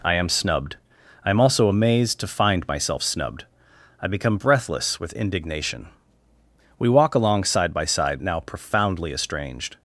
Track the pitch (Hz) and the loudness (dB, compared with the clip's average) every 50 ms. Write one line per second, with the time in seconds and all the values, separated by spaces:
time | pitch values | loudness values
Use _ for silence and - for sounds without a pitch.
0 | - 87 87 87 90 85 - - - 95 80 71 69 71 - - _ _ _ _ | 0 0 0 2 0 0 -2 -2 0 0 0 0 -2 -6 -14 -16 _ _ _ _
1 | _ - - - - 98 98 110 127 135 - - 117 101 98 104 110 117 117 120 | _ -20 -20 -4 -2 2 4 6 4 4 6 4 4 4 4 4 4 4 4 4
2 | 120 110 - - - - - - 104 104 98 87 78 - 73 71 - - 73 67 | 2 0 -2 -6 -6 -8 0 2 2 2 2 0 -2 -4 -4 -4 -2 -4 -4 -4
3 | - - - 82 71 58 57 - - _ _ _ _ _ _ - - - _ _ | -4 -4 -4 -4 -4 -6 -6 -12 -16 _ _ _ _ _ _ -20 -20 -20 _ _
4 | - 92 101 98 - 117 107 98 110 131 143 131 - - 80 - - - - - | -6 -4 -4 0 0 0 0 2 4 2 2 2 2 -4 -6 -4 -4 -4 -6 -6
5 | 87 82 - - 110 98 92 90 78 82 78 76 73 - - 58 - - - _ | -8 -10 -6 -4 -4 -2 -2 -4 -4 -4 -6 -4 -6 -6 -8 -8 -14 -18 -20 _
6 | _ _ _ _ _ _ _ _ _ _ _ _ _ _ _ _ 120 120 123 143 | _ _ _ _ _ _ _ _ _ _ _ _ _ _ _ _ 2 6 6 6
7 | 151 156 - 127 113 107 104 101 95 - - 101 87 85 82 82 78 - - - | 6 6 2 2 4 4 2 2 0 0 0 0 0 0 0 -4 -4 -2 -2 0
8 | 76 71 71 69 76 92 82 80 - - - - - - - 107 104 101 92 82 | 0 -2 -2 -4 -4 -4 -4 -4 -6 -8 -14 -14 -8 -2 0 0 0 0 -2 -4
9 | 82 80 67 - - - 82 73 71 67 64 62 - - - _ _ _ _ | -6 -6 -6 -6 -6 -6 -6 -8 -8 -8 -10 -10 -12 -12 -14 _ _ _ _